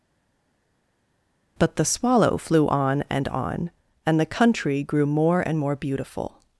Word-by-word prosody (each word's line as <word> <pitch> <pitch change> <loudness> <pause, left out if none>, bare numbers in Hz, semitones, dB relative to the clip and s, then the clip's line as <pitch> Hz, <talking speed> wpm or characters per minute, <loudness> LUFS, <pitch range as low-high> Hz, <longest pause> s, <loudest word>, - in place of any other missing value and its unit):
But 165 -1 +2
the 160 -3 +1
swallow 245 +4 +3
flew 155 -3 +2
on 140 0 0
and 135 -3 -2
on, 175 +7 -5 0.4
and 160 0 +3
the 160 - +2
country 155 -10 +1
grew 150 0 0
more 155 +5 +2
and 160 -2 -2
more 145 -1 -2
beautiful. 135 -1 -7
155 Hz, 135 wpm, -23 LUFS, 140-165 Hz, 0.4 s, swallow